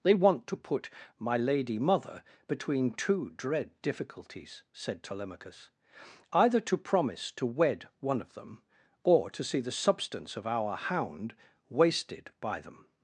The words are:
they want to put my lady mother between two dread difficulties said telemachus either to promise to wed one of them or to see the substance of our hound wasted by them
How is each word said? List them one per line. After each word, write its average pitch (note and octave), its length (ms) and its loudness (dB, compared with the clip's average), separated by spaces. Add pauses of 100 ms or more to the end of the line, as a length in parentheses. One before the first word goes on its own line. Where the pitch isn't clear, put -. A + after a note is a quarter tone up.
they F#2+ 120 6
want F2+ 320 4
to - 80 -4
put - 340 -4 (300)
my A#2+ 180 0
lady A#2+ 400 0
mother D#3 460 0 (240)
between C3 460 0
two E3+ 380 0
dread B2+ 380 -4 (120)
difficulties - 800 -8 (100)
said - 300 -8
telemachus F#2+ 680 -12 (640)
either A3+ 280 6
to F#3+ 180 0
promise C#3+ 540 0
to - 140 -2
wed C3 420 2 (120)
one C3+ 220 0
of - 120 -16
them - 280 -16 (420)
or C#3+ 260 6
to - 140 -6
see C#3 160 -2
the B2 120 -4
substance - 640 -2
of G#2 100 -8
our A2 300 -2
hound G#2+ 580 -6 (360)
wasted C3 680 2
by G2 200 -6
them - 260 -18 (180)